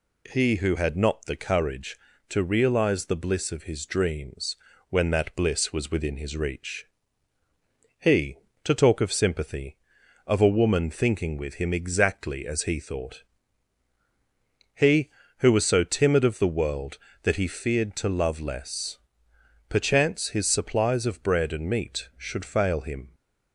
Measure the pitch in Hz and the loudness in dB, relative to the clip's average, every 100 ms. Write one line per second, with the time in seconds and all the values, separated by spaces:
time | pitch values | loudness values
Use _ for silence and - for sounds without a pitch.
0 | _ _ - 131 127 104 95 82 85 80 | _ _ -6 0 2 2 0 0 0 2
1 | 107 - - 76 - 90 78 65 67 - | 0 0 -8 -10 0 0 0 -4 -12 -16
2 | _ _ _ 101 87 107 127 120 107 95 | _ _ _ -2 0 2 2 2 0 -2
3 | - 85 90 95 - 80 - 78 - 95 | -2 -4 0 -2 -2 -10 -10 -10 -4 0
4 | 90 76 67 - - - _ _ _ 92 | 0 -2 -10 -10 -10 -10 _ _ _ 0
5 | 85 82 78 - 85 69 - 80 73 80 | 2 0 -2 0 0 0 -4 -4 -4 -4
6 | 73 71 73 78 73 65 - - - _ | -4 -6 -8 -6 -6 -6 -12 -14 -16 _
7 | _ _ _ _ _ _ _ _ _ _ | _ _ _ _ _ _ _ _ _ _
8 | 165 113 71 - _ _ - 147 131 110 | 2 2 0 -12 _ _ -2 4 4 4
9 | 104 - 101 82 - 73 67 - _ _ | 0 2 0 0 -6 -8 -10 -16 _ _
10 | _ _ - 98 104 104 113 92 82 - | _ _ -2 6 6 6 4 4 0 -2
11 | 120 104 82 73 71 - 87 87 87 90 | -2 0 -4 -6 -8 -4 -2 -2 -2 2
12 | 98 - 82 69 69 76 - 78 - 67 | 2 0 -8 -8 -6 -6 -4 -6 -6 -10
13 | 64 - _ _ _ _ _ _ _ _ | -10 -16 _ _ _ _ _ _ _ _
14 | _ _ _ _ _ _ _ - 143 151 | _ _ _ _ _ _ _ 2 4 4
15 | 139 _ _ _ 127 110 - 95 87 - | 0 _ _ _ 4 4 4 2 2 2
16 | 143 143 123 - 92 80 76 71 69 - | 4 4 2 2 0 0 -2 -2 -8 -14
17 | - _ - 90 90 - 120 117 107 - | -20 _ -4 -2 -2 -2 -2 0 -2 -4
18 | 101 90 82 78 73 64 64 - - - | -2 0 0 -2 -8 -8 -10 -10 -10 -12
19 | _ _ _ _ _ _ _ 110 - 139 | _ _ _ _ _ _ _ -2 2 2
20 | 156 185 - 107 98 - - 113 110 127 | 2 -4 -6 -4 -2 -2 -2 0 0 0
21 | 117 - - 87 80 78 82 113 - - | -2 -4 0 2 0 -4 -2 -4 -4 -10
22 | - _ - 101 - 110 98 80 73 67 | -14 _ -10 -8 -4 -2 0 -2 -4 -10
23 | 62 _ _ _ _ | -12 _ _ _ _